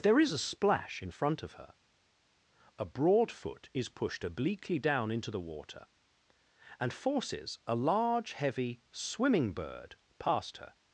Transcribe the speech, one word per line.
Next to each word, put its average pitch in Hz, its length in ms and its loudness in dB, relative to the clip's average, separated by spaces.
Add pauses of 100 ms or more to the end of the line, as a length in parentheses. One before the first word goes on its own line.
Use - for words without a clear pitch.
There 220 160 8
is 302 120 6
a 156 60 -2
splash - 640 0
in 92 80 -6
front 151 340 0
of - 100 -12
her, - 200 -18 (1040)
a 101 80 -4
broad 180 440 4
foot - 440 -10
is 123 160 -2
pushed - 340 -4
obliquely 147 540 -2
down 123 340 0
into 113 180 -2
the 98 100 -4
water 80 460 -10 (920)
and 123 140 0
forces - 640 -2 (100)
a 117 80 2
large, 220 560 0
heavy 127 480 -2 (120)
"swimming 196 600 2
bird" 65 440 -8 (220)
past - 400 0
her. - 140 -14 (220)